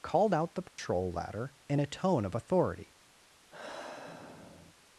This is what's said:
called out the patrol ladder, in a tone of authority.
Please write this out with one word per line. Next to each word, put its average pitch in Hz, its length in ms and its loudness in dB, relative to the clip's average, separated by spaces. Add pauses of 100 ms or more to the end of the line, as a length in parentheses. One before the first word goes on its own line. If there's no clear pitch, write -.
called 196 320 4
out 165 220 0
the 185 80 -4
patrol 92 480 -2
ladder, 101 420 -6 (160)
in 143 100 4
a 143 80 4
tone 160 380 2
of 92 100 -2
authority. 120 600 0 (2000)